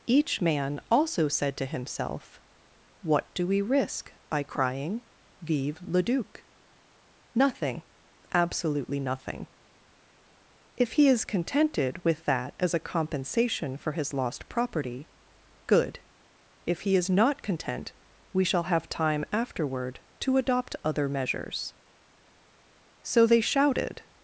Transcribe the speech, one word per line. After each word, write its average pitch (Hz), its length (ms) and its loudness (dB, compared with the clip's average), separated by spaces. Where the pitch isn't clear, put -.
Each 277 340 2
man 143 480 0
also 240 380 2
said 143 300 -2
to 135 80 -2
himself: - 760 -6
"What 156 320 0
do 175 120 -2
we 196 160 2
risk 262 500 -2
by 147 140 0
crying, 139 600 -2
'Vive 151 420 -2
le 175 180 2
Duc?' 233 440 -2
Nothing; 196 480 2
absolutely 156 680 0
nothing. 131 480 -4
If - 180 0
he 294 140 6
is 254 180 4
contented 185 760 0
with - 220 0
that 127 340 0
as 180 140 0
a 165 60 0
compensation 151 1000 -2
for - 140 -4
his 143 220 -4
lost 131 360 -4
property 143 600 -4
good! 85 320 4
If 175 160 -2
he 190 140 2
is 180 140 2
not 214 320 2
content, - 520 -6
we 185 100 2
shall 180 220 2
have 165 260 -2
time 156 420 0
afterward 135 680 -4
to 262 160 2
adopt 254 460 0
other 147 260 0
measures." - 640 -6
So 233 220 6
they 233 160 6
shouted - 640 0